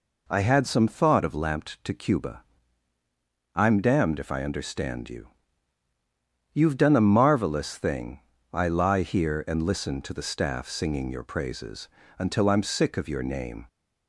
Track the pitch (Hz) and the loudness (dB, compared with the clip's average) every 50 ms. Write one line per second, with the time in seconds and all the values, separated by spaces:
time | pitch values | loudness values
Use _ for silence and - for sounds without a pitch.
0 | _ _ _ _ _ _ 85 98 98 117 135 143 131 - - 127 110 110 - - | _ _ _ _ _ _ -2 0 2 4 4 2 2 2 2 2 2 2 2 2
1 | 170 156 143 104 - 80 69 73 80 78 76 78 - - - _ _ - 76 - | 2 4 4 4 2 0 -4 -2 -2 -2 -4 -4 -6 -12 -18 _ _ -10 -8 -6
2 | - - 101 76 - 65 57 - _ _ _ _ _ _ _ _ _ _ _ _ | 0 0 0 0 0 -6 -12 -12 _ _ _ _ _ _ _ _ _ _ _ _
3 | _ _ _ _ _ _ _ _ _ _ _ 85 104 113 110 101 95 120 135 151 | _ _ _ _ _ _ _ _ _ _ _ 2 4 4 4 4 4 4 4 4
4 | 117 82 78 71 69 - 73 65 69 73 73 73 69 - - - 78 65 62 62 | 2 2 0 -4 -4 -6 -6 -4 -4 -4 -6 -6 -8 -8 -6 -6 -6 -4 -6 -8
5 | 58 58 60 58 53 - _ _ _ _ _ _ _ _ _ _ _ _ _ _ | -10 -12 -14 -16 -16 -20 _ _ _ _ _ _ _ _ _ _ _ _ _ _
6 | _ _ _ _ _ _ _ _ _ _ _ 143 156 160 139 127 156 147 151 123 | _ _ _ _ _ _ _ _ _ _ _ 2 2 2 4 4 4 6 6 6
7 | 107 104 101 113 127 147 151 123 104 82 73 76 - - - - - 85 71 62 | 6 6 6 6 6 6 4 2 0 -2 -2 -4 -4 -6 -10 -4 -4 -2 -2 -4
8 | 60 60 65 71 _ _ _ _ _ _ - 85 90 87 85 85 87 95 98 95 | -8 -10 -14 -16 _ _ _ _ _ _ -4 -2 0 0 2 2 2 2 2 0
9 | 87 - - 101 82 78 76 78 - - 82 82 80 90 98 - - - 69 67 | 0 0 0 0 0 0 -2 -4 -4 -2 -2 0 0 0 -2 -2 -4 -6 -6 -6
10 | - - - - 73 - - - 92 73 64 62 62 - - - - 80 73 69 | -8 -8 -10 -8 -8 -8 -4 -4 -4 -4 -4 -6 -8 -10 -8 -4 -4 -2 -2 -2
11 | 65 64 64 62 60 - - 85 71 64 60 - 60 55 53 - - _ _ _ | -4 -6 -6 -8 -10 -6 -6 -6 -4 -4 -8 -10 -12 -14 -14 -14 -18 _ _ _
12 | _ _ _ - 92 92 - 113 101 101 101 107 101 - - - 160 - - - | _ _ _ -6 -6 -2 0 2 4 4 4 2 2 -2 0 0 -2 0 0 -6
13 | 76 - 71 67 64 65 67 67 62 60 58 57 58 _ _ _ _ _ _ _ | -6 -4 -6 -4 -4 -4 -4 -6 -6 -8 -10 -14 -16 _ _ _ _ _ _ _
14 | _ | _